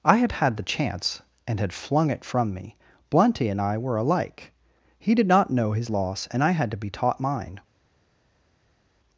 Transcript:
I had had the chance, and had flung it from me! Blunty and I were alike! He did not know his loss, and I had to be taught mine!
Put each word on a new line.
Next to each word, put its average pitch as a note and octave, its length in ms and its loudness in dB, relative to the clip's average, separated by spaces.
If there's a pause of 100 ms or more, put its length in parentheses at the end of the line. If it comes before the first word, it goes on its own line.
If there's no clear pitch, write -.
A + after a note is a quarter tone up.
I F3+ 140 6
had A#3+ 160 0
had B2 240 0
the G2+ 60 -8
chance, - 580 -6 (260)
and A2 120 -2
had G2 140 -2
flung D3+ 360 0
it A#2 160 -4
from A2+ 300 -2
me! F#2+ 200 -14 (360)
Blunty E3+ 380 4
and G2+ 120 -2
I G2+ 160 0
were A#2+ 200 -4
alike! D3+ 540 -2 (460)
He - 160 0
did A3 140 4
not F#3 240 4
know A#2+ 220 2
his A2+ 180 -4
loss, G2 420 -2
and B2 100 0
I E3 100 2
had C#3 200 0
to G2+ 60 -6
be G#2 120 -8
taught - 300 -2
mine! A2 400 -6 (1600)